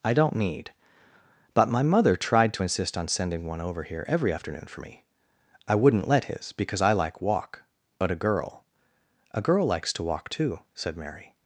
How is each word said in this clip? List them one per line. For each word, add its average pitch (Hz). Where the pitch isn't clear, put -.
"I 117
don't 151
need" 95
"But 110
my 123
mother 160
tried 113
to -
insist 92
on 85
sending 85
one 82
over 85
here 80
every 143
afternoon 78
for -
me. -
I 107
wouldn't 110
let 139
his, -
because 98
I 101
like 82
walk, -
but 92
a 90
girl" 95
"A 110
girl 175
likes 87
to -
walk, 80
too," 123
said 82
Mary. 76